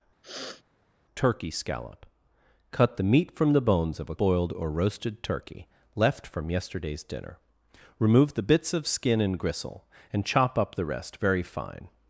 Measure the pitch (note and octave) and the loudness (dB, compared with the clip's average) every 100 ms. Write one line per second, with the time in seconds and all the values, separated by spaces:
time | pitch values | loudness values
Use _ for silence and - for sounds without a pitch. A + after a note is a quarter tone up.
0 | _ _ - - - - _ _ _ _ | _ _ -18 -14 -14 -16 _ _ _ _
1 | _ - C3 A2 E2+ - - B1 A#1 - | _ 0 0 0 -6 -8 -6 -8 -8 -16
2 | - _ _ _ _ _ _ - A#2+ - | -20 _ _ _ _ _ _ 2 2 2
3 | G2 C3+ F3 - D3+ C#3+ A#2+ F2+ E2 D2+ | 4 4 2 0 2 4 4 2 2 -4
4 | D2+ E2 G2 F2+ F2 F2+ E2 D#2 G2+ - | -10 0 2 2 0 -4 -4 0 0 -2
5 | A#2 G#2+ - D2+ - - - _ _ - | -8 -8 -6 -6 -8 -18 -20 _ _ 0
6 | A#2 - - - D#2 F2+ - F2+ D#2+ D2+ | 0 0 -10 -8 -2 -4 -4 -8 -6 -8
7 | - C2 G1+ F2 _ _ _ _ - _ | -10 -10 -10 -18 _ _ _ _ -20 _
8 | A2 A#2 D3 A#2+ G2 D#3+ - E3+ D3 - | 6 6 6 0 2 2 4 -4 -2 -2
9 | B2+ A2+ G2+ F2 F2 - - - _ - | 0 2 2 0 -4 -4 -10 -14 _ -20
10 | _ G2+ - - B2+ - G2+ - D#2 C2 | _ -4 0 2 2 0 -2 -2 -4 -6
11 | - - G2+ F#2 E2+ - G1+ G1+ F#2 _ | -8 -2 0 0 -2 -10 -10 -14 -18 _